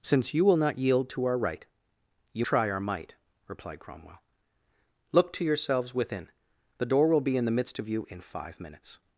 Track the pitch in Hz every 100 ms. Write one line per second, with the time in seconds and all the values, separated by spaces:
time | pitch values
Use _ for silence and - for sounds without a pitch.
0 | - 139 120 151 196 170 151 131 131 127
1 | 127 - 127 123 98 80 - _ _ _
2 | _ _ _ 110 117 131 110 98 101 92
3 | - - _ _ - - 85 80 - 76
4 | 80 87 _ _ _ _ _ _ _ _
5 | _ 165 180 - 165 151 - 131 123 123
6 | 117 95 82 _ _ _ _ _ 123 135
7 | 160 160 135 131 117 117 123 - 110 110
8 | - 92 - - 76 - 82 76 - -
9 | _